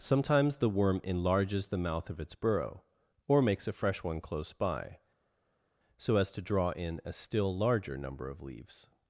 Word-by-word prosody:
Sometimes 140 +1 +4
the 120 -5 +2
worm 100 -2 +3
enlarges 95 +2 +1
the 100 - -3
mouth 85 -2 -3
of - - -8
its - - -9
burrow, - - -1 0.4
or 140 0 +7
makes 100 -3 +2
a 110 - -2
fresh 100 -2 -2
one 80 -2 -3
close 75 - -7
by, - - -3 1.0
so - - +1
as 100 -1 +3
to 105 - -8
draw 90 -2 +1
in 85 -2 -6
a - - -7
still 100 -4 -1
larger 105 - +1
number 65 -1 -8
of 70 - -12
leaves. 70 -2 -13
95 Hz, 180 wpm, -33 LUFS, 85-105 Hz, 1.0 s, or